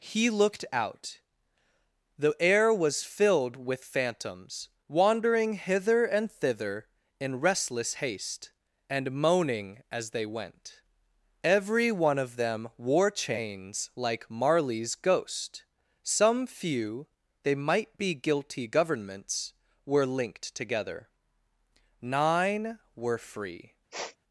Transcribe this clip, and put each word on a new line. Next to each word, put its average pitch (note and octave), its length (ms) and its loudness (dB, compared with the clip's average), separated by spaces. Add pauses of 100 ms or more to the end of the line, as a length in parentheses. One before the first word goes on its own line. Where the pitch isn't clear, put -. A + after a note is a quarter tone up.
He A3+ 280 2
looked G#3 420 2
out. - 480 -4 (960)
The D3 220 2
air G#3 340 6
was D#3+ 300 2
filled D3+ 520 2
with B2+ 380 -6
phantoms, A2 760 -6 (200)
wandering A3 640 2
hither G3 520 2
and G#3+ 240 0
thither G#2+ 580 -4 (320)
in C3+ 200 -4
restless C3 540 0 (100)
haste, - 500 -8 (360)
and C3+ 220 -2
moaning C3+ 680 2 (100)
as A#2 200 -6
they A2+ 140 -2
went. G#2+ 580 -10 (600)
Every G#3 480 2
one D#3 260 2
of B2 200 -4
them A2+ 400 -2
wore D#3+ 340 4
chains G#2+ 840 -6
like A#2 380 -4
Marley's B2 640 0
ghost; - 680 -2 (380)
some A#3 420 2
few B2+ 640 -4 (340)
(they C#3 140 2
might D#3+ 420 -2
be F3+ 160 -2
guilty C#3+ 540 -2
governments) A2+ 880 -2 (280)
were C#3 220 2
linked B2+ 480 -4
together; G#2 560 -6 (960)
nine F3+ 720 0 (180)
were A#2 220 -2
free. - 600 -12 (540)